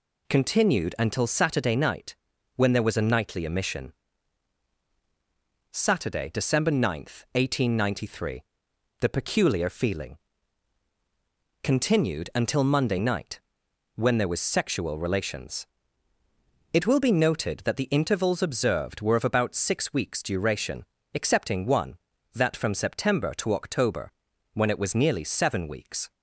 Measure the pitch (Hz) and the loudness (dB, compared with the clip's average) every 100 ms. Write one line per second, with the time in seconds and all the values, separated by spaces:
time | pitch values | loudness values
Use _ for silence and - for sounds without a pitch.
0 | _ _ _ 139 131 220 220 113 82 - | _ _ _ 0 2 4 4 4 0 0
1 | 113 131 117 - 165 156 123 113 147 90 | 0 0 -2 0 0 0 0 0 0 -2
2 | - - _ _ _ - 127 123 110 104 | -10 -20 _ _ _ 2 4 4 2 2
3 | 110 117 107 92 80 90 - 73 64 _ | 2 2 0 -4 -2 -2 -2 -6 -10 _
4 | _ _ _ _ _ _ _ _ _ _ | _ _ _ _ _ _ _ _ _ _
5 | _ _ _ _ _ _ _ - - 185 | _ _ _ _ _ _ _ -4 0 0
6 | - 82 71 - - 151 156 143 113 78 | -2 -4 -4 -4 0 2 2 2 2 -2
7 | - - - 127 131 - 123 113 101 101 | -10 -20 -4 0 0 2 2 4 2 -2
8 | 107 - 80 65 _ _ _ _ _ _ | -8 -6 -6 -6 _ _ _ _ _ _
9 | 120 139 - - 180 95 87 - 117 82 | -2 0 -2 2 4 4 -2 -2 -2 -2
10 | 64 69 _ _ _ _ _ _ _ _ | -8 -14 _ _ _ _ _ _ _ _
11 | _ _ _ _ _ _ - 131 - 220 | _ _ _ _ _ _ 0 2 4 2
12 | 117 76 - 120 117 151 135 143 123 92 | 2 -2 -4 -2 0 2 2 2 2 0
13 | 113 101 - - _ _ _ _ _ - | 0 -2 -8 -20 _ _ _ _ _ 0
14 | 120 117 95 85 - 185 - - 82 78 | 2 2 0 -2 0 -2 -2 -4 -4 -2
15 | 85 98 - 69 60 - - _ _ _ | 0 0 -2 -10 -10 -12 -14 _ _ _
16 | _ _ _ _ _ _ _ 170 208 277 | _ _ _ _ _ _ _ 0 2 2
17 | 254 175 160 160 - 73 - 107 135 143 | 4 4 4 2 -4 -4 -4 -4 0 0
18 | 156 196 185 175 175 123 120 87 64 - | 0 0 0 0 -2 0 0 0 -2 -4
19 | 104 117 120 127 120 - - 190 - 139 | 0 2 2 0 0 -4 -4 -4 -2 -4
20 | 98 - - 95 110 107 - 64 - _ | -4 -8 -4 0 0 0 -4 -8 -12 _
21 | _ - - 226 - 92 101 131 65 65 | _ -6 0 0 0 -4 0 0 0 -12
22 | _ _ _ 113 123 - 113 101 - - | _ _ _ -2 -2 0 -4 -2 -4 -2
23 | 208 190 90 69 113 101 - - 120 85 | -2 0 -2 -4 -2 -2 -2 0 0 -2
24 | - _ _ _ _ 101 107 104 98 113 | -12 _ _ _ _ -2 0 0 0 2
25 | 151 98 76 - 165 101 80 65 - - | 2 0 -4 -2 -2 -2 -6 -10 -12 -12
26 | - _ | -12 _